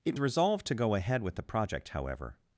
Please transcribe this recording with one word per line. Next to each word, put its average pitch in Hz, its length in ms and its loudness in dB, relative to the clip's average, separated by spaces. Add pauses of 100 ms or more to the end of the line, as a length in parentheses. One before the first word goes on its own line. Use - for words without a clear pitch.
It - 160 2
resolved 165 480 2
to 139 80 0
go 110 200 4
ahead 110 280 0
with 92 120 -2
the - 80 -6
project, - 460 -2
however. 65 500 -6 (200)